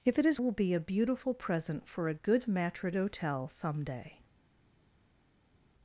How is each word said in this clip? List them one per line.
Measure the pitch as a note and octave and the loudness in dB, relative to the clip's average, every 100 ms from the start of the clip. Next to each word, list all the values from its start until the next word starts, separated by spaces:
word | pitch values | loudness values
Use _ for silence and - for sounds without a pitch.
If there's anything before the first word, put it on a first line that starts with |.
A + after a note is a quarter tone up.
"If | - A#3+ | 4 4
it | |
is | D4+ D4 | 4 4
will | B3 | 0
be | G3+ F#3+ | 2 2
a | F3 | 2
beautiful | E3 F#3+ A#3 B3+ C4 | 0 0 2 0 -2
present | B3 - E3 D#3+ D3 - | -4 -2 -2 -2 -6 -6
for | - D#3+ | -4 -2
a | |
good | D3+ - B3 B3 | -2 2 2 2
maitre | F#3 E3+ - F#3 | 0 0 -2 -2
d'hotel | F#3+ G3 - D#3+ C#3 C3 | 0 -2 -2 -2 -2 -6
some | - E3 D3+ | -4 -4 -2
day." | C#3 B2 D3 - - _ _ _ _ _ _ _ _ _ _ _ _ _ _ _ | -4 -8 -10 -18 -20 _ _ _ _ _ _ _ _ _ _ _ _ _ _ _